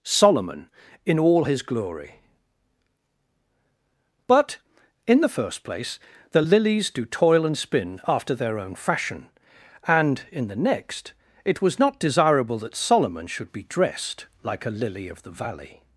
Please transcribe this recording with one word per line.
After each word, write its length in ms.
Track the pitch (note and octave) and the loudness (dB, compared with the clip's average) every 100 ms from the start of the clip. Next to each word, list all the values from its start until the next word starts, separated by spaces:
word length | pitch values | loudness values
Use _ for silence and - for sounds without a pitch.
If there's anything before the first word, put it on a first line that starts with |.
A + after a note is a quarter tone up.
Solomon 640 | - - G#3 C#3+ F2+ D2 - _ - - | -2 6 6 6 -2 -10 -16 _ -20 -8
in 140 | - D#3+ | 0 4
all 260 | D#3+ E3+ | 4 4
his 180 | C#3 C3+ | 2 -2
Glory 580 | - A#2 F#2+ D#2+ C#2+ - _ _ _ _ _ _ _ _ _ _ _ _ _ _ _ _ _ _ _ _ - | -2 -4 -4 -10 -14 -20 _ _ _ _ _ _ _ _ _ _ _ _ _ _ _ _ _ _ _ _ 4
But, 300 | C4 C#4+ - _ _ _ _ - | 4 4 -6 _ _ _ _ 4
in 140 | B3+ | 4
the 80 | D#4+ | 4
first 360 | - G2 - | -2 -6 -8
place, 340 | - F2+ A#2 - - - _ | -10 -8 -10 -12 -18 -20 _
the 100 | D#3+ | 0
lilies 500 | D#3 G#3 G#3+ G#3+ G3+ | 4 4 4 0 -2
do 160 | - A#2 | -6 -8
toil 400 | - E3+ E3 D#3+ | 2 4 4 2
and 100 | D3+ | -4
spin 440 | - C#3 F2+ F#2 - | -2 -2 -2 -8 -2
after 280 | C3+ - | -2 -2
their 240 | A#2+ A#2+ G#2+ | -4 -4 -4
own 160 | F#2+ | -8
fashion, 560 | F#2 - E3 - D#2+ - _ _ _ - - - | -6 -4 -4 -6 -10 -16 _ _ _ -20 -10 0
and, 360 | D#3+ D3+ B2+ - | 2 2 0 -6
in 180 | E3 A2 | -8 -6
the 80 | G2 | -2
next, 580 | G#3+ - - - - _ _ _ | -2 -2 -6 -16 -16 _ _ _
it 180 | - - | -6 0
was 160 | F#3+ - | -2 2
not 200 | C#4 - | 0 0
desirable 600 | D#3+ C3+ D#3 C#3+ A#2 A2+ | 0 2 4 2 0 -6
that 180 | G#2+ - | -8 -8
Solomon 500 | - A#3 A#2 E2 E2 | 2 2 2 -4 -10
should 260 | - G#2+ | -12 -10
be 100 | G#2+ | -12
dressed 640 | F#2+ F3 F3+ - - - - _ | -8 -2 -2 -2 -12 -12 -18 _
like 240 | A2 G#2 A#2 | -8 -8 -8
a 40 | |
lily 380 | G#2+ A#2 F#2+ F#2 | -6 -6 -6 -12
of 140 | E2 | -14
the 80 | - | -18
valley. 520 | F2 A#2 D#2+ D2 - _ | -12 -10 -10 -18 -20 _